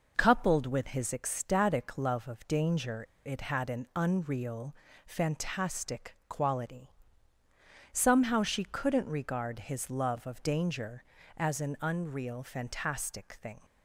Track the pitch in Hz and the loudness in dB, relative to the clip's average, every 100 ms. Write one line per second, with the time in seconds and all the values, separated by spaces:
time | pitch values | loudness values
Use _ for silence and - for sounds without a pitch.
0 | _ - 220 240 190 156 127 135 - 139 | _ 4 6 6 6 4 2 -2 -2 -4
1 | 117 131 - - - 190 208 139 - - | -2 -4 -6 -6 0 4 4 2 -2 -2
2 | 135 120 131 117 - 151 160 165 123 113 | 0 0 -4 -12 0 2 2 2 -2 -6
3 | 113 _ - 135 - 139 127 120 131 175 | -8 _ -8 -6 -2 -2 0 -4 -4 0
4 | 170 185 151 131 123 113 135 - - - | 2 2 0 -2 -2 -6 -8 -12 -20 -20
5 | - - 160 151 - - 185 - - 120 | -10 0 0 0 -4 -2 -2 -4 -6 -8
6 | - - _ - 143 131 117 127 131 - | -10 -20 _ 0 0 2 -4 -12 -20 -20
7 | - _ _ _ _ _ - - - - | -20 _ _ _ _ _ -20 -20 -8 2
8 | 254 254 240 233 208 - 185 - 277 262 | 6 6 6 4 2 -2 -4 -2 2 2
9 | - 151 127 127 120 113 - 131 - 131 | 0 -4 -2 -4 -4 -6 -6 -6 -4 0
10 | 127 120 131 117 - 151 175 143 110 123 | 0 0 -6 -4 0 2 0 -2 -6 -10
11 | - - - - 156 143 143 143 156 175 | -18 -20 -20 -2 -2 0 -4 -2 -2 -2
12 | 165 139 123 120 131 131 120 - 160 139 | -4 -4 -6 -8 -8 -8 -6 -4 -4 -4
13 | - - - - 113 104 - _ | -6 -10 -16 -14 -12 -14 -20 _